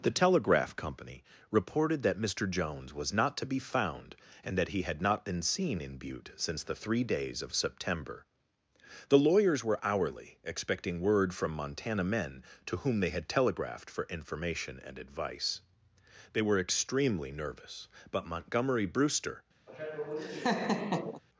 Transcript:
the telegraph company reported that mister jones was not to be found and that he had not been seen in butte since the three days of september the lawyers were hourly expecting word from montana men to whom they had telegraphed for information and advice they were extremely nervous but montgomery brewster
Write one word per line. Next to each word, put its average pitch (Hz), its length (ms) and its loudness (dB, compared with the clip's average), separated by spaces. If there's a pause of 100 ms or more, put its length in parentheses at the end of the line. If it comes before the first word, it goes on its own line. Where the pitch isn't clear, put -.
the 117 100 2
telegraph 107 640 4
company 67 480 -10 (280)
reported 151 500 2
that 98 160 4
mister 104 300 -2
jones 78 440 -4
was 73 220 -6
not 123 240 2
to - 80 -4
be 135 140 -2
found 98 560 -2 (280)
and 95 140 -2
that 87 120 2
he 98 120 -2
had 85 180 -4
not 101 260 2
been 87 180 -2
seen 147 360 -2
in 67 180 -8
butte 65 400 -10
since - 260 -4
the 76 120 -4
three 117 280 0
days 69 400 -2
of 67 100 -8
september 73 720 -4 (840)
the 143 100 10
lawyers 160 440 6
were 110 220 0
hourly 80 580 0
expecting 87 580 -2
word 95 340 4
from 80 160 0
montana 78 520 -2
men 87 400 -2 (220)
to - 120 -4
whom 120 220 0
they 87 120 2
had 82 180 -4
telegraphed 90 640 0
for - 180 -6
information 78 760 -6
and 67 140 -14
advice 67 640 -6 (720)
they 113 80 2
were 104 160 4
extremely 95 720 0
nervous 71 560 -8 (220)
but - 160 -2
montgomery 113 640 0
brewster - 560 0 (2000)